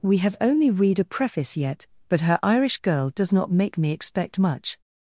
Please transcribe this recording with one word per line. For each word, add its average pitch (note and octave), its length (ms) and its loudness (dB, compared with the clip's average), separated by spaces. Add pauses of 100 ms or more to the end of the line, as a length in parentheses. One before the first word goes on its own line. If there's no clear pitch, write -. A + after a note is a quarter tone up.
We G3 140 4
have G3 240 0
only C#4+ 300 2
read G3 280 2
a F#3+ 40 0
preface - 520 -4
yet, C#3 300 -4 (220)
but D#3+ 140 0
her E3+ 200 2
Irish A#3+ 360 2
girl C#3 320 0
does G3 240 -2
not F#3+ 180 0
make F#3+ 240 0
me D#3 160 0
expect - 460 -6
much. F3+ 400 -2 (260)